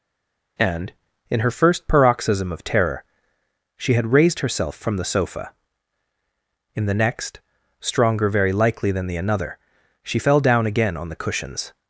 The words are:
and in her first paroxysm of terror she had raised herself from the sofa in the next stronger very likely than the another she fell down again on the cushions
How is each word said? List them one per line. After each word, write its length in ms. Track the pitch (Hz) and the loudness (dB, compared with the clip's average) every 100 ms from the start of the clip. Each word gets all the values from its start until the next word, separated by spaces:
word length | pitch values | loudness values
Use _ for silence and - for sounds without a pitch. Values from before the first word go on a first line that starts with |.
| _ _ _ _ _ - | _ _ _ _ _ -2
and 320 | 104 85 92 _ _ _ _ | -2 0 -8 _ _ _ _
in 120 | 117 | -2
her 100 | 120 | -2
first 360 | - 170 170 - | 2 2 2 0
paroxysm 640 | 151 127 120 - 98 90 | 4 4 2 -2 -2 -2
of 120 | 82 | -6
terror 400 | - 110 85 65 _ _ _ _ _ _ _ _ | -2 0 0 -4 _ _ _ _ _ _ _ _
she 180 | - | 0
had 180 | 120 113 | 0 4
raised 280 | 135 170 - | 4 4 0
herself 360 | 127 - 78 - | -6 -4 -6 -4
from 220 | - 98 | -4 -4
the 60 | |
sofa 480 | 90 101 85 - - _ _ _ _ _ _ _ _ _ _ _ _ - | -2 -2 -2 -6 -12 _ _ _ _ _ _ _ _ _ _ _ _ -4
in 80 | 104 | -2
the 80 | |
next 460 | 101 113 - - - _ _ _ _ | 0 0 -2 -14 -16 _ _ _ _
stronger 500 | - - 113 110 107 | -4 0 2 2 0
very 220 | 104 95 | 2 0
likely 400 | 95 113 - 101 | 2 0 2 -2
than 160 | 95 90 | -2 -2
the 80 | 85 | -4
another 420 | 98 104 76 - _ _ _ _ | -2 -2 -4 -10 _ _ _ _
she 160 | - 117 | -6 -2
fell 240 | 143 147 | 2 4
down 240 | 135 120 110 | 4 2 2
again 280 | 107 110 | 0 -2
on 140 | 80 85 | -2 -8
the 80 | 82 | -8
cushions 560 | - - 69 65 - _ | -6 -6 -8 -10 -12 _